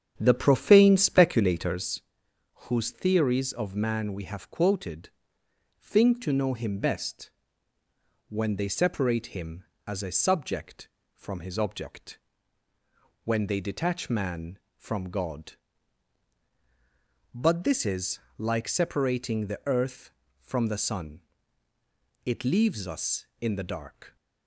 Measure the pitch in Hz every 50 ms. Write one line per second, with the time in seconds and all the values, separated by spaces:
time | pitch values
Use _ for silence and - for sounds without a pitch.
0 | _ _ _ - 104 120 120 - - 143 135 - - - 202 202 196 196 196 185
1 | - - - - 175 165 - 120 101 92 90 85 - 90 87 90 - - - -
2 | _ _ _ _ _ _ _ _ _ _ _ _ - - 123 117 110 - - -
3 | - 185 185 175 151 127 127 131 135 131 - 117 113 98 95 101 107 113 110 110
4 | 107 104 98 101 98 - 104 98 - _ - - 165 190 208 190 - 92 78 80
5 | - - _ _ _ _ _ _ _ _ _ _ _ _ _ _ _ - - 214
6 | 233 247 233 240 - 151 135 135 135 135 127 110 117 107 98 98 127 147 107 -
7 | - - - _ - - _ _ _ _ _ _ _ _ _ _ _ _ _ _
8 | _ _ _ _ _ _ 110 104 110 107 104 95 101 98 - - 175 180 180 -
9 | 135 123 117 117 - - - 95 82 82 82 90 - _ _ _ _ - 104 95
10 | 101 92 - - - 190 185 165 - - 98 80 - - - - - _ _ _
11 | _ _ _ _ - - 98 87 82 95 87 104 107 101 - - 78 71 - -
12 | _ - - _ _ _ _ _ _ _ _ _ _ _ _ _ _ _ _ _
13 | _ _ _ _ _ 113 113 110 104 92 104 98 92 101 92 - 160 180 175 -
14 | - - 120 107 98 92 87 82 82 85 95 _ _ _ _ _ - - 117 101
15 | 92 90 90 101 90 82 76 78 80 - - _ _ _ _ _ _ _ _ _
16 | _ _ _ _ _ _ _ _ _ _ _ _ _ _ _ _ _ _ _ _
17 | _ _ _ _ _ _ - 120 131 160 170 170 185 285 277 - - 107 95 92
18 | 90 - - - _ _ _ - 110 113 113 117 113 - - - 175 - - 147
19 | 135 127 127 123 - - 113 110 107 95 - - _ 143 131 123 127 131 - -
20 | - - _ _ _ _ _ _ _ - - 123 117 107 107 101 - - 113 95
21 | 85 78 78 82 _ _ _ _ _ _ _ _ _ _ _ _ _ _ _ _
22 | _ _ _ _ _ 127 117 - - 127 156 208 226 220 143 107 92 87 80 -
23 | - - - - - _ _ _ 117 113 104 92 92 87 - 80 73 69 _ _
24 | - - _ _ _ _ _ _ _